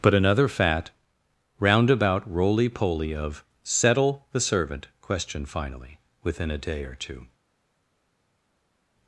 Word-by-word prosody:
But 105 -1 +6
another 100 +8 +5
fat, 85 -8 0 0.7
roundabout, 105 -1 +4
roly 100 +7 +2
poly 80 -8 -3
of 75 -1 -8 0.2
settle 135 +3 +3
the 130 - -2
servant 125 +1 -1
question 70 - -5
finally, 70 0 -10 0.3
within 80 - -4
a 75 - -5
day 70 +1 -7
or 65 -2 -13
two. 60 -1 -12
95 Hz, 110 wpm, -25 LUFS, 75-115 Hz, 0.7 s, But